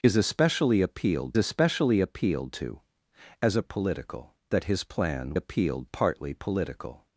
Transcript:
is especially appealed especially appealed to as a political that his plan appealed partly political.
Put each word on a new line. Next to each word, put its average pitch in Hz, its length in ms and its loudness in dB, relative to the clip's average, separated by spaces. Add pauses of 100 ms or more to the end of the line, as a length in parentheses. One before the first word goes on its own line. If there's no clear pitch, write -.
is 107 140 6
especially 120 640 2
appealed 73 560 -2
especially 127 640 2
appealed 76 540 -2
to 58 280 -8 (640)
as 110 140 2
a 110 60 0
political - 720 -6 (160)
that - 160 0
his 98 180 0
plan 73 520 -4
appealed 71 540 -2
partly 73 480 -2
political. - 720 -6 (120)